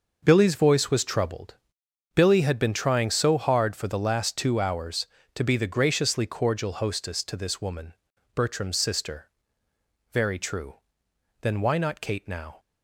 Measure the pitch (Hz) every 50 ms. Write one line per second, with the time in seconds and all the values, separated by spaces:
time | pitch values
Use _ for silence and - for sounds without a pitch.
0 | _ _ _ _ - 151 160 190 208 196 151 - 156 147 143 139 - - 139 123
1 | - - - 113 92 85 87 - - - - _ _ _ _ _ _ _ _ _
2 | _ _ _ - 170 190 202 190 151 143 143 113 127 113 104 - - 135 127 123
3 | 117 110 - - - 151 160 143 - - 127 120 113 110 104 - - 101 107 98
4 | 101 110 113 113 107 - - - - 131 120 110 98 95 90 85 82 85 82 -
5 | - _ _ _ _ _ _ - 123 113 127 117 113 95 - 120 131 151 143 -
6 | 151 - - - 113 - - - 127 117 113 107 - 101 90 - 110 107 98 -
7 | - 92 85 - - - - 92 95 90 - - 101 95 90 82 80 80 - _
8 | _ _ _ _ _ _ _ - 120 120 - - 104 92 90 - - 117 98 -
9 | - - 78 76 - _ _ _ _ _ _ _ _ _ _ _ _ _ _ _
10 | _ _ - 123 113 104 95 90 - - - 90 73 67 - _ _ _ _ _
11 | _ _ _ _ _ _ _ _ - 113 107 101 101 117 147 170 165 151 - -
12 | - - 104 98 _ - 90 85 78 78 - - _ _ _ _